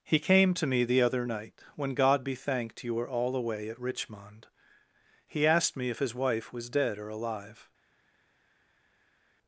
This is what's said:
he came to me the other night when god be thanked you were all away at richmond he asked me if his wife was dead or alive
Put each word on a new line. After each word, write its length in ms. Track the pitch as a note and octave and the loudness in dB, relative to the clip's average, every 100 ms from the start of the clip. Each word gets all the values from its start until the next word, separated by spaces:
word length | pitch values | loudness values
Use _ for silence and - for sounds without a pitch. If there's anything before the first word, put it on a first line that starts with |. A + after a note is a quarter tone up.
he 160 | - D3+ | 2 0
came 340 | - F#3+ F#3+ | 6 6 6
to 120 | F3+ C#3+ | 2 0
me 160 | B2+ | 0
the 180 | A#2+ B2+ | 4 4
other 260 | B2 B2+ B2 | 4 2 -2
night 400 | A2 G#2+ _ - - | -6 -8 _ -20 -6
when 180 | C#3 | -4
god 300 | B2+ C3+ C#3 | 2 4 4
be 100 | B2+ | 0
thanked 500 | C3 - C3 A2+ - | -6 -2 -2 -4 -8
you 100 | A#2+ | -4
were 160 | A#2 B2 | -4 -2
all 260 | B2+ B2 C3 | -2 -2 -2
away 320 | A#2 G#2+ G#2+ | -2 -4 -6
at 100 | A#2 | -6
richmond 680 | B2 B2 - G2+ G#2 G#2+ - _ _ _ _ _ _ _ _ | -6 -6 -10 -12 -16 -20 -20 _ _ _ _ _ _ _ _
he 180 | D3 D3+ | 2 4
asked 300 | E3+ - C3+ | 4 2 -2
me 140 | B2+ | -4
if 100 | A#2 | -2
his 160 | C3 A#2+ | -4 0
wife 380 | C3 A2+ - | 0 0 -4
was 160 | B2 A#2+ | -10 -2
dead 280 | C#3 B2+ G#2 | 0 0 -2
or 120 | G#2+ | -8
alive 580 | G#2+ A#2 G#2+ G#2 A2 - _ _ _ _ _ _ _ _ _ _ _ _ _ _ _ _ _ | -6 -4 -6 -10 -18 -20 _ _ _ _ _ _ _ _ _ _ _ _ _ _ _ _ _